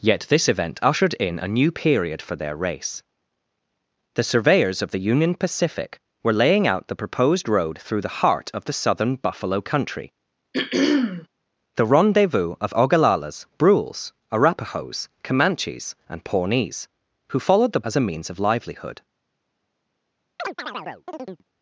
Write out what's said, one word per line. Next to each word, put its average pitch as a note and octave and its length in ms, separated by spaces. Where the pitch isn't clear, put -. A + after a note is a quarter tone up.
Yet G2+ 260
this D#3 200
event F2 320
ushered D#3 320
in E2+ 240
a F2+ 100
new B2+ 240
period F#2 520
for - 120
their D2+ 200
race. D#2+ 480
The A#2+ 80
surveyors A#2 580
of F#2+ 80
the G2 100
Union C#3+ 360
Pacific - 640
were A2 180
laying F3+ 260
out F#2+ 200
the - 80
proposed C3 520
road F2 320
through G#2 220
the F#2+ 180
heart A#2 360
of G2+ 100
the - 80
southern A2+ 440
buffalo F#2+ 440
country, - 540
the A#2 80
rendezvous D3+ 720
of G#2 140
Ogallalas, A#2 720
Brules, D3+ 540
Arapahoes, A2 760
Comanches, C3+ 720
and F2 160
Pawnees, G2 640
who C3+ 100
followed G#3+ 320
the C3+ 120
as A2+ 140
a B2+ 120
means D#2+ 220
of F2 80
livelihood. G#2 640